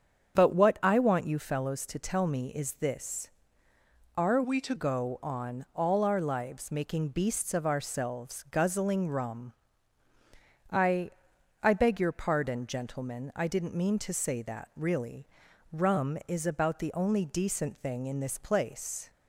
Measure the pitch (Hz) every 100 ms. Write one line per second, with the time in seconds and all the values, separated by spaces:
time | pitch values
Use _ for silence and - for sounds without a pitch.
0 | _ _ _ - 185 175 208 - 185 226
1 | 240 180 - 151 - 139 135 139 - -
2 | - 190 180 135 127 - 139 - 151 123
3 | - - - _ _ _ _ _ _ _
4 | - - 175 254 254 262 - 170 151 127
5 | 123 123 151 127 123 123 139 - 170 196
6 | 208 202 151 127 123 131 - 151 147 165
7 | 156 165 202 - - 180 156 147 - -
8 | 123 123 123 - - 156 180 190 196 196
9 | 175 139 123 117 123 _ _ _ _ _
10 | _ _ _ - _ _ - 202 185 180
11 | 180 - _ _ _ _ 220 202 233 190
12 | 175 - - 151 131 120 123 127 123 -
13 | 127 120 135 - 165 185 170 170 185 214
14 | - 175 - 123 113 113 - - 160 165
15 | 120 131 - - - _ _ 160 190 190
16 | 135 156 - 175 165 156 160 160 160 175
17 | 190 214 165 175 196 - 147 - 139 123
18 | 131 139 135 - - 208 117 - - -
19 | - _